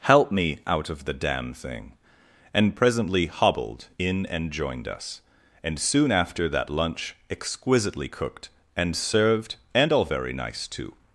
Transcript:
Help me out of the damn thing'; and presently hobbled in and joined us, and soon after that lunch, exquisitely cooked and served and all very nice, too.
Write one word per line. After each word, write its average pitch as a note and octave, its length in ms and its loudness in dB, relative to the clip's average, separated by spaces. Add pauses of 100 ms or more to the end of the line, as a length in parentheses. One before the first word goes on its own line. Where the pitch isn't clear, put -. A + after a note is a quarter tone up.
Help C#3+ 300 6
me F2 340 0
out D#2+ 240 -2
of D2 160 -8
the D#2 80 -6
damn C2+ 400 -4
thing'; A1+ 400 -12 (600)
and G#2 240 4
presently G2+ 520 2
hobbled B1 720 0
in F#2 300 -2
and E2 240 -4
joined C2 360 -4
us, - 340 -10 (420)
and D#2 160 -4
soon C#3+ 320 2
after F2 360 2
that C#2 220 -2
lunch, E2 460 -4 (160)
exquisitely G2+ 760 -2
cooked - 440 -10 (260)
and F2 180 0
served A2 600 0 (180)
and D3+ 200 4
all A2+ 100 4
very C2 300 -2
nice, A#1+ 340 -8
too. - 280 -10 (180)